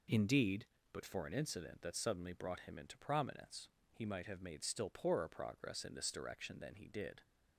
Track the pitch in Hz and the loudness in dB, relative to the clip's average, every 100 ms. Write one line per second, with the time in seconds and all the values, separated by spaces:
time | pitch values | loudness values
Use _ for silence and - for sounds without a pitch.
0 | - 110 101 143 104 98 - _ _ - | 6 6 8 8 6 2 -4 _ _ -8
1 | - 95 76 113 151 - 73 - 85 - | -2 -2 0 0 0 -2 -6 -6 -4 0
2 | 117 90 87 90 90 90 - 80 71 - | 2 2 -2 -2 -2 -2 -4 -10 -10 -10
3 | - 147 127 - - - - _ _ - | 0 2 2 -4 -10 -12 -12 _ _ -6
4 | 110 95 101 92 92 76 - - 98 - | -2 -2 -2 -6 -6 -4 -4 0 -2 0
5 | 170 151 80 - 58 - - - - 67 | 4 4 2 -2 -4 -4 -6 -6 -6 -4
6 | - - 62 - - - 65 98 - 104 | -4 -2 -6 -6 -8 -6 -8 -10 -8 -4
7 | 87 50 _ _ _ | -4 -6 _ _ _